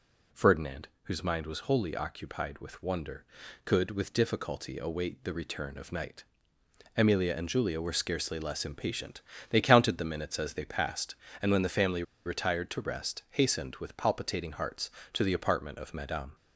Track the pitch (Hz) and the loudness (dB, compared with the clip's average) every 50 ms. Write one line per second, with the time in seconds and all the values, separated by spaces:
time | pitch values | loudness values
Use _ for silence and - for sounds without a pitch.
0 | _ _ _ _ _ _ _ - - 101 90 76 78 69 67 76 - - _ _ | _ _ _ _ _ _ _ 6 8 8 8 8 2 -6 -6 -8 -12 -16 _ _
1 | _ - 92 - - 90 85 82 78 78 78 - - - 139 127 101 80 - - | _ -6 -6 -4 -2 -2 -2 -2 -4 -6 -8 -8 0 0 2 2 2 -2 -4 -4
2 | 76 78 _ - - 71 - - 73 73 71 - - - - - - 90 92 87 | -6 -6 _ -10 -12 -12 -6 -6 -6 -6 -6 -10 -12 -14 -14 -8 -4 -2 -2 -2
3 | 76 73 69 71 _ _ - - - - - - _ - 104 92 90 - 107 98 | -4 -6 -10 -12 _ _ -20 -18 -18 -18 -18 -14 _ 4 4 4 4 2 0 -4
4 | 95 - - 117 113 - - - - - 71 - - - - - - 82 80 87 | -4 0 2 2 2 2 0 -6 -4 -6 -6 -6 -8 -10 -8 -6 -6 -4 -2 -2
5 | 90 90 - _ - - 80 82 78 - - - 73 69 71 76 76 - 90 85 | -2 -4 -4 _ -8 -6 -6 -6 -6 -6 -6 -6 -6 -8 -8 -10 -10 -6 -6 -6
6 | 73 - - - - _ _ _ _ _ _ _ _ _ _ _ - - _ - | -6 -6 -10 -18 -20 _ _ _ _ _ _ _ _ _ _ _ -20 -6 _ 4
7 | 110 107 104 95 92 87 73 71 87 82 - 127 120 92 80 80 82 85 76 - | 6 6 6 6 4 2 0 -2 -4 0 0 0 2 2 0 0 -2 0 0 0
8 | - - 87 80 - - 82 80 78 76 76 - - 80 73 - - 87 - - | 0 0 -2 -2 -2 -4 -4 -4 -4 -4 -4 -4 -6 -6 -6 -4 -4 -4 -4 -4
9 | - - - - _ - - - - - - 113 - - 127 120 117 117 90 82 | -8 -8 -12 -16 _ -16 -18 -18 -6 4 4 4 10 10 10 10 10 6 0 0
10 | 85 82 78 76 78 - - - 78 76 - - 76 - - - 82 - - - | -4 -4 -2 -4 -4 -6 -4 -4 -4 -4 -4 -6 -8 -4 -2 0 0 0 -2 -6
11 | - - - _ - - - - - 101 101 98 92 90 - 110 98 95 90 87 | -6 -8 -8 _ -18 -20 -10 -2 2 2 4 4 2 2 2 2 2 2 2 -2
12 | 85 _ _ _ _ 87 85 - - 92 87 85 87 - - - - - 64 67 | -4 _ _ _ _ -6 -4 0 0 0 0 0 -2 -4 -6 -6 -4 -4 -6 -4
13 | - - - - _ _ - - 139 123 - - 78 78 - - 82 - - - | -6 -6 -8 -8 _ _ 0 2 2 2 2 -2 -2 -8 -8 -10 -10 -10 -10 0
14 | - 110 - - - - - 90 80 80 76 - 80 62 - - - - - - | 0 0 0 0 -4 -4 -4 -4 -4 -6 -4 -4 -6 -6 -4 -6 -8 -8 -8 -18
15 | - - - - 107 95 90 85 - - 90 - 76 73 - - 73 - - 76 | -18 -10 -2 2 2 4 2 2 4 2 2 2 0 -6 -8 -8 -10 -8 -8 -8
16 | 71 69 80 76 69 69 - _ _ _ _ | -6 -4 -4 -4 -6 -8 -14 _ _ _ _